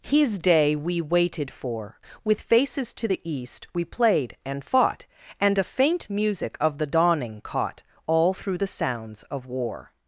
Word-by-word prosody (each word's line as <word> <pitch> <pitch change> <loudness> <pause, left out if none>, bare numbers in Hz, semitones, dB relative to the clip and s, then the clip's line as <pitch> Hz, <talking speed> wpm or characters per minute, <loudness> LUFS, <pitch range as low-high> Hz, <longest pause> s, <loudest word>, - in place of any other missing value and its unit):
His 280 -9 +2
Day 160 -4 +4
we 170 +4 -2
waited 170 -2 0
for! 115 -3 -7 0.2
With 215 -1 +1
faces 255 +1 +3
to 225 - -2
the 195 -4 -1
East, 140 -7 -3
we 175 0 -2
played 195 - +1
and 140 +1 -5
fought; 255 - +2 0.3
And 200 -1 +4
a - - +4
faint 285 - 0
music 205 -1 -1
of 150 -1 +1
the 155 - -1
dawning 150 -9 +1
caught, - - -4 0.2
All 160 +3 +3
through 185 -1 -4
the 200 - 0
sounds 110 - 0
of 135 -3 -8
War. 125 -2 -6
170 Hz, 165 wpm, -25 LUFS, 140-200 Hz, 0.3 s, Day